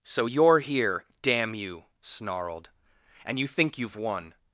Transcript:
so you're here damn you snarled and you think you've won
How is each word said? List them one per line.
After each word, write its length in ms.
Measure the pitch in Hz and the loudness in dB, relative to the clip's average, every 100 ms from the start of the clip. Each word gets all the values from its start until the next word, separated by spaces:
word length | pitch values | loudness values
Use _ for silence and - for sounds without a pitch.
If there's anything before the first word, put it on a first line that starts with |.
so 220 | - - | -4 -2
you're 360 | 117 135 165 160 | 0 6 6 6
here 460 | 135 135 107 87 _ _ | 4 0 2 0 _ _
damn 320 | 127 120 110 | 0 2 0
you 320 | 110 98 85 _ _ | -4 -8 -10 _ _
snarled 680 | - - 104 90 87 82 - _ _ _ _ - - | -12 -8 -6 -4 -6 -8 -14 _ _ _ _ -16 -8
and 120 | 131 | -4
you 100 | 139 | -4
think 300 | - 156 135 | 0 0 0
you've 180 | 117 107 | -8 -4
won 380 | 110 95 82 _ _ | -4 -4 -8 _ _